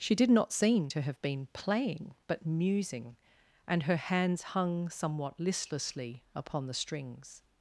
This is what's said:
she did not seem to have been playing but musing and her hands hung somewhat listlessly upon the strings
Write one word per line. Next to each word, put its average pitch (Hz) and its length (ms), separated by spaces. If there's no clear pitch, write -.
she - 140
did 247 160
not 220 200
seem 208 380
to 151 120
have 139 200
been 139 320
playing 208 640
but 165 180
musing 165 720
and 175 160
her 165 140
hands 180 580
hung 175 340
somewhat 151 520
listlessly 139 840
upon 139 320
the 127 80
strings 135 680